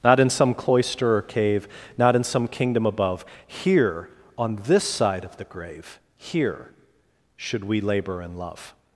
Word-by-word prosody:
Not 125 +2 +7
in 130 -1 +6
some 130 0 +3
cloister 125 -1 +1
or 105 - 0
cave, 105 -2 -1 0.3
Not 125 0 +5
in 120 - +3
some 120 0 -1
kingdom 120 -2 -1
above, 95 -4 -1 0.2
Here, - - +1 0.3
on 115 -3 -3
this 195 +7 +4
side 105 - 0
of 95 - -16
the - - -11
grave, - - -15 0.2
Here, - - -4 0.6
should - - -6
we 105 +1 -2
labor 100 -3 -3
and 85 0 -13
love. 90 -1 -12
110 Hz, 160 wpm, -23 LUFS, 100-125 Hz, 0.6 s, Not